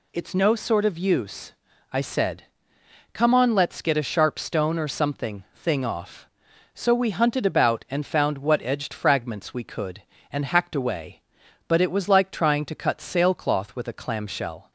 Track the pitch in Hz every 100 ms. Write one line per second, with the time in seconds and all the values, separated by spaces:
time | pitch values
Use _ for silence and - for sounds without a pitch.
0 | _ 170 - 185 196 226 - 214 208 165
1 | 190 160 98 - - _ _ _ _ 135
2 | 135 - 101 87 _ _ _ _ _ -
3 | _ - 233 247 247 214 175 - - 151
4 | 143 - 156 - - 160 151 165 151 -
5 | 147 - 117 101 - _ - 143 127 87
6 | 87 - - _ _ _ _ - - 240
7 | 240 175 240 262 196 156 120 117 - 143
8 | 143 156 147 143 143 151 117 143 143 -
9 | 160 135 120 104 - 127 113 - 95 90
10 | _ _ _ 143 139 175 - 147 123 90
11 | 80 - _ _ _ _ _ 165 175 190
12 | 185 196 190 - 156 147 151 151 151 -
13 | - 180 180 180 - 101 101 - 117 -
14 | - 110 107 - 95 82 -